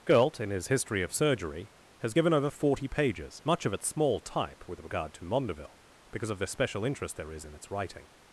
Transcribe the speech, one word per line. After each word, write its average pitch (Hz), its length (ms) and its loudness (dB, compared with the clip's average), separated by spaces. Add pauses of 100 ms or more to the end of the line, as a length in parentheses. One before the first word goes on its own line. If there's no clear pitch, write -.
Gurlt, 135 340 6
in 107 100 -2
his 95 180 -2
"History 117 360 2
of 85 100 -2
Surgery," 95 580 0 (280)
has 113 140 -4
given 156 220 6
over 143 160 4
forty 139 380 0
pages, 104 580 -2
much 165 200 0
of 104 80 0
it 95 100 -6
small 139 380 2
type, - 480 -6
with 87 100 -8
regard 82 360 -6
to - 100 -14
Mondeville, 95 540 -4 (320)
because 110 200 -4
of 95 80 -2
the 92 80 0
special 110 380 -2
interest 127 320 -4
there 78 160 -8
is 78 120 -12
in 73 80 -14
its - 160 -16
writing. 98 380 -6 (260)